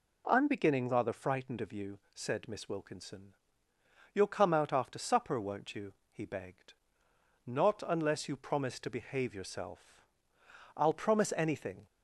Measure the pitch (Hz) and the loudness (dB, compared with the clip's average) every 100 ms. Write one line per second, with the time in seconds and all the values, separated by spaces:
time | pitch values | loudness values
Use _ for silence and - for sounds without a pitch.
0 | _ _ - 247 285 269 165 135 123 123 | _ _ 2 4 4 2 2 2 2 2
1 | 110 - 147 131 131 117 104 104 98 101 | 2 -2 -2 -2 -4 -8 -6 -6 -10 -10
2 | _ - - 110 - 101 - 98 - 98 | _ -10 -4 -4 -4 -12 -8 -8 -8 -16
3 | - 98 98 _ _ _ _ _ _ _ | -14 -16 -18 _ _ _ _ _ _ _
4 | - 196 202 - 196 160 151 139 120 117 | -6 2 2 6 6 6 4 0 0 -8
5 | - 247 - 135 98 101 - 110 101 _ | 2 2 2 -2 -2 -6 -8 -10 -10 _
6 | _ - 101 98 92 92 - - _ _ | _ -12 -8 -8 -10 -20 -20 -20 _ _
7 | _ _ _ _ - 127 190 208 - 170 | _ _ _ _ -6 2 2 2 -2 0
8 | 151 151 - 139 - 143 131 - - 120 | 0 0 -4 -8 -2 -2 -2 -6 -6 -8
9 | - 135 123 98 92 - 92 90 - - | -6 -4 -4 -6 -10 -8 -10 -12 -20 -20
10 | _ _ _ _ - - - - 151 160 | _ _ _ _ -20 -20 -18 2 2 4
11 | - 214 190 - 160 147 107 95 104 _ | 2 4 2 2 0 0 -4 -10 -18 _